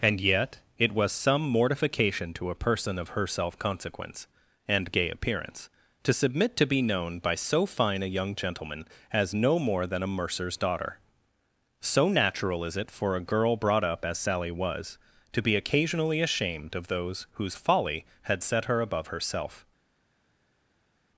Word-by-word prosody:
And 105 -3 +5
yet 95 0 +3 0.2
it 115 -2 +4
was 105 -2 +2
some 140 +2 +3
mortification 120 - +1
to 90 +1 -6
a 90 - -4
person 110 -4 0
of 85 - -6
her - - -2
self - - -3
consequence, - - -6 0.4
and 100 -4 +1
gay 85 -2 +3
appearance, - - -5 0.3
to - - +4
submit 180 - +2
to 150 - +6
be 135 -2 +2
known 90 -7 -1
by - - 0
so 165 +6 +2
fine 105 - 0
a 95 -1 -4
young 95 +1 -2
gentleman 80 -6 -6 0.3
as 100 -3 +2
no 130 +11 +4
more 95 - 0
than 90 0 -3
a 95 - -2
mercer's 90 -1 -3
daughter. 90 -1 -2 0.8
So - - +5
natural 90 -4 +2
is 85 +3 -5
it 105 - -4
for 100 -2 -2
a 90 - -3
girl 110 +6 +2
brought 105 -1 +2
up 85 -1 -2
as 85 0 -2
Sally 90 -4 -1
was, 90 +1 -5 0.4
to - - +1
be 110 -2 +3
occasionally 155 - +2
ashamed 85 - -1
of 90 -1 -6
those 90 +1 -4
whose 100 -4 -4
folly - - +1 0.2
had - - 0
set 115 -1 +2
her 120 -2 +2
above 105 -8 -3
herself. - - -4
100 Hz, 165 wpm, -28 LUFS, 90-115 Hz, 0.8 s, to